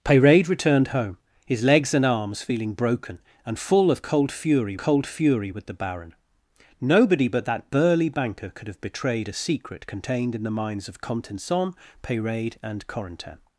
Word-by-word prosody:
Peyrade 145 +5 +8
returned 150 -7 +3
home, 110 -9 -3 0.3
his 125 -3 -2
legs 145 +1 +5
and 135 -3 +4
arms 105 -5 -1
feeling 110 -4 -4
broken, 120 -5 -3 0.3
and 115 -1 -6
full 190 -2 +4
of 135 - -2
cold 145 -2 0
fury 135 - 0
cold 140 +6 +1
fury 130 - 0
with 105 +2 -12
the - - -10
Baron. 90 -3 -9 0.7
Nobody 175 - +5
but 120 0 -2
that 115 -2 -5
burly 165 +3 +3
banker 115 -9 -5
could 110 - -17
have 105 - -13
betrayed 110 0 -4
a - - -10
secret - - -5
contained 120 +4 -4
in 110 - -7
the 110 - -4
minds 110 -2 -5
of - - -17
Contenson, 125 - -4 0.3
Peyrade, 115 -1 -4
and 105 -2 -9
Corentin. 95 -8 -10
120 Hz, 170 wpm, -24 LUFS, 105-145 Hz, 0.7 s, Peyrade